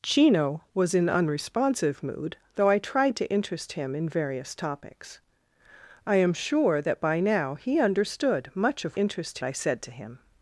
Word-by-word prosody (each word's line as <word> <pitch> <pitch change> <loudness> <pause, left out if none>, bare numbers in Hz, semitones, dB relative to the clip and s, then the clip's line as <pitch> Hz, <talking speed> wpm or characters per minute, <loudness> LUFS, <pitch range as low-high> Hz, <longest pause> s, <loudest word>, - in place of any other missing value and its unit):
Chino 165 - +4
was 185 -2 +1
in 175 -2 +4
unresponsive 170 - 0
mood, 150 +3 -7 0.2
though 200 -1 +4
I 200 +1 +5
tried 270 +2 +1
to - - -3
interest 200 -4 -3
him 140 -5 -5
in 160 +2 -3
various 140 -3 -4
topics. 145 -3 -9 0.9
I 205 - +2
am 180 -2 +5
sure 175 - +2
that - - -2
by 160 0 +1
now 185 -8 +1
he 260 - -1
understood 210 +5 +1
much 240 +9 0
of 165 - -7
interest 200 -5 -3
I 130 - -2
said 135 - -2
to 125 - -10
him. 120 0 -15
175 Hz, 165 wpm, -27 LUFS, 150-205 Hz, 0.9 s, I